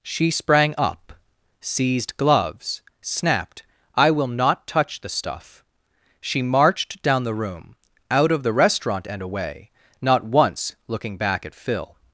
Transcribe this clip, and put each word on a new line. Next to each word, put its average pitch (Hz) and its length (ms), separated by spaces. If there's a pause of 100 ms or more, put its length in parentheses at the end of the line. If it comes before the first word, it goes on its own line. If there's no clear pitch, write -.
She - 280
sprang 151 480
up, - 340 (480)
seized 127 560
gloves, 113 680 (200)
snapped, - 600 (340)
"I 143 140
will 147 180
not 127 380
touch - 340
the 101 80
stuff." - 540 (580)
She - 220
marched 135 600
down 131 220
the 113 100
room, 92 420 (340)
out 147 220
of 151 100
the 120 100
restaurant 120 540
and 101 160
away, 92 480 (320)
not 127 220
once 113 520 (120)
looking 110 300
back 98 260
at - 100
Phil. - 420 (180)